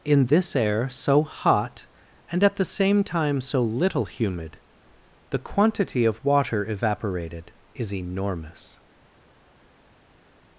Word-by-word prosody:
In 145 Hz, -3 st, +4 dB
this 170 Hz, +6 st, +3 dB
air, 115 Hz, 0 st, +1 dB
so 140 Hz, +3 st, +3 dB
hot, 155 Hz, -, 0 dB, 0.5 s
and 175 Hz, +3 st, 0 dB
at 200 Hz, -, +5 dB
the 190 Hz, -, 0 dB
same 200 Hz, +2 st, +3 dB
time 155 Hz, -7 st, -1 dB
so 130 Hz, 0 st, -1 dB
little 120 Hz, +12 st, 0 dB
humid, 90 Hz, -9 st, -5 dB, 0.7 s
the -, -, -1 dB
quantity 200 Hz, -, +1 dB
of 110 Hz, +2 st, -1 dB
water 130 Hz, -7 st, +2 dB
evaporated 95 Hz, -6 st, -4 dB, 0.2 s
is 110 Hz, -4 st, -4 dB
enormous. 90 Hz, -3 st, -7 dB
120 Hz, 115 wpm, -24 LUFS, 100-150 Hz, 0.7 s, at